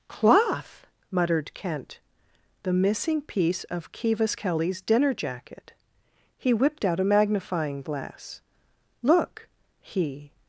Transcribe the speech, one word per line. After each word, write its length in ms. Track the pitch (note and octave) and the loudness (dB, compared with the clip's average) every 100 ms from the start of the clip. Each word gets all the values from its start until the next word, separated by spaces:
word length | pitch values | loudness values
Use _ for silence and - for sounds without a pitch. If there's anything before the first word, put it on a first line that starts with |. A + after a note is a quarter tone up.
| _ | _
"Cloth," 800 | - G#3+ E4 A#4+ C#3+ - - - _ _ | 2 6 6 4 -2 -8 -20 -20 _ _
muttered 420 | F#3 E3+ E3 D3+ | -2 0 0 -2
Kent, 460 | - F#3+ D3+ - - _ _ _ _ _ _ | -8 -6 -6 -8 -18 _ _ _ _ _ _
"the 100 | F#3 | 0
missing 480 | F3+ F#3+ G#3+ - D#4 | 2 2 0 -2 -2
piece 440 | - G3+ E3 F#3 | -2 0 0 0
of 260 | - F3 - | -6 -8 -8
Kivas 440 | - A3+ A3 A3 | -4 -2 0 0
Kelly's 460 | A#3+ G3 E3 E3 F3+ | -2 -2 -2 -2 -4
dinner 320 | - A3+ C#4+ | 0 2 2
jacket." 640 | - C#3+ B2 - - - _ _ _ _ _ _ _ | 0 -6 -8 -14 -20 -20 _ _ _ _ _ _ _
He 160 | B3+ | 0
whipped 320 | A3+ C#4 - G3+ | 2 2 0 -2
out 140 | E3+ | 0
a 40 | |
magnifying 800 | F#3+ G#3 G#3 G#3 - F3 D3+ C#3 | 2 2 2 0 -2 -4 -2 -4
glass. 580 | C#3 D3 - - - - _ _ _ _ _ _ | -6 -6 -6 -12 -18 -18 _ _ _ _ _ _
"Look," 460 | A#3 F4 - - - _ _ _ | 2 2 2 -10 -20 _ _ _
he 500 | - F#3+ D#3 C#3 C#3+ _ | -6 -2 -2 -4 -16 _